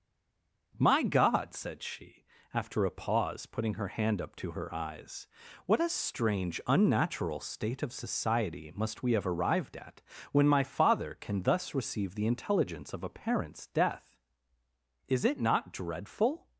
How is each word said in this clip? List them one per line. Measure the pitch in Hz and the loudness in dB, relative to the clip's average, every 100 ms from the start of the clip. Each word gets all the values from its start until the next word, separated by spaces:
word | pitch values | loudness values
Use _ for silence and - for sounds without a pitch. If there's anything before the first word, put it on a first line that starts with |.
| _ _ _ _ _ _ _ 113 | _ _ _ _ _ _ _ 0
"My | 147 285 | 4 4
God!" | 262 135 170 240 85 | 2 4 4 2 -2
said | - - 78 | -8 -8 -8
she, | - - 87 - _ - _ | -10 -10 -14 -20 _ -20 _
after | 117 104 113 | -4 -2 0
a | 95 | 0
pause, | - - 113 87 82 - | 0 0 2 2 -4 -8
putting | - 110 95 | -4 -2 -2
her | 98 | -4
hand | - 110 98 | 0 0 0
up | 76 - | -2 -6
to | 85 | -6
her | 80 85 | -6 -6
eyes, | 82 78 78 - - - - - - - | -6 -6 -8 -12 -16 -16 -20 -20 -14 0
"what | 240 | 2
a | 330 | 2
strange, | - - - 113 101 90 - - | -2 -6 0 0 2 -2 -4 0
unnatural | 143 202 113 165 - 87 76 | 4 4 4 0 -2 -2 -2
state | - - 110 127 | -8 -4 -4 -2
of | 127 | -6
society | - 117 - 110 117 98 80 78 87 | -6 -6 -2 0 0 0 -4 -10 -4
must | 107 - | -4 -2
we | 123 | 2
have | 110 90 | 2 2
arrived | 85 90 180 131 | 0 2 0 -2
at | - - - _ - - | -10 -14 -20 _ -18 0
when | 143 147 | 4 6
my | 143 | 6
father | 131 - 165 143 78 | 2 4 4 4 0
can | - - 101 | -6 -2 0
thus | 92 180 - | 2 0 0
receive | 143 - - 95 | -4 -2 -2 -2
the | 101 107 | 0 0
intelligence | 123 - 202 - 80 - | 0 0 0 2 -4 -8
of | 92 | -6
a | 92 | -6
parent's | - - 233 80 - - | -6 -2 -2 -4 -10 -6
death. | - 180 - _ _ _ _ _ _ _ _ _ _ _ | 0 0 -2 _ _ _ _ _ _ _ _ _ _ _
Is | 127 | 2
it | 208 277 | 2 2
not | 113 160 - | 2 2 -2
dreadful?" | - 87 82 104 - 220 330 _ | -6 -4 -4 -8 0 0 0 _